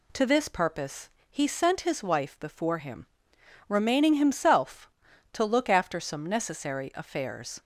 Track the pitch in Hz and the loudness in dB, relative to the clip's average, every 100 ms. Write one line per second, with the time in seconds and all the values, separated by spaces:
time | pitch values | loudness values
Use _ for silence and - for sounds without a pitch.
0 | _ - 254 294 294 - 165 - 139 - | _ -2 2 2 2 -2 -2 -2 -10 -10
1 | - _ _ - 285 - 339 370 359 311 | -18 _ _ -4 -2 2 2 2 -2 -4
2 | 190 156 139 - 151 - 165 165 143 107 | 0 0 -2 -10 -14 -6 -4 -4 -8 -14
3 | - _ _ _ - - _ 208 220 262 | -18 _ _ _ -20 -20 _ 0 2 4
4 | 311 294 285 262 330 202 127 - - _ | 4 6 4 4 4 4 2 -12 -20 _
5 | _ _ _ - 214 240 247 185 - 175 | _ _ _ -4 0 0 4 2 2 -8
6 | - 147 160 220 - 156 147 135 135 - | -8 -8 -4 -4 -4 -8 -8 -8 -8 -12
7 | - 156 131 110 - - | -10 -8 -6 -8 -14 -14